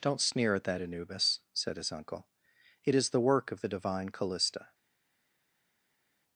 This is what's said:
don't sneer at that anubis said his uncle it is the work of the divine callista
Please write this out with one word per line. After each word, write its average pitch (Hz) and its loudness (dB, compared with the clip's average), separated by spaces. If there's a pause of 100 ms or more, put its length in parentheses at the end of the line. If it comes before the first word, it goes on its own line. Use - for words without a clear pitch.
don't 139 0
sneer 113 2
at 95 -2
that 92 -2
anubis 87 -2 (120)
said 87 -4
his 80 -6
uncle 82 -10 (560)
it 135 4
is 131 4
the 131 4
work 131 4
of 107 -6
the 110 -4
divine 95 -2
callista - -4 (1700)